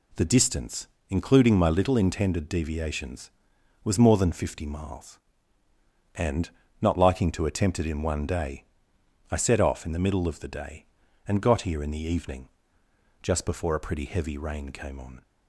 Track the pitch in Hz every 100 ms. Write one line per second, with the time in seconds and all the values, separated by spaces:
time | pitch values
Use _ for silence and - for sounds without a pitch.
0 | _ - 80 190 - 73 60 - - _
1 | _ 95 - 135 120 101 82 82 98 123
2 | 95 - 98 85 80 90 76 80 80 -
3 | 67 60 - _ _ _ _ _ 110 107
4 | 120 107 90 - 87 - 76 73 73 -
5 | - - _ _ _ _ _ _ _ _
6 | _ - 82 71 82 _ _ _ 104 87
7 | 92 90 87 - 78 - 98 87 80 76
8 | 78 76 73 90 71 69 _ _ _ _
9 | _ _ _ 85 - 110 82 - 85 82
10 | 95 95 85 76 78 76 71 76 _ _
11 | _ _ - 101 123 117 92 76 73 76
12 | 80 85 - 65 65 _ _ _ _ _
13 | _ _ - 90 - - 85 78 - 78
14 | 71 92 76 71 78 76 69 65 73 67
15 | 64 64 _ _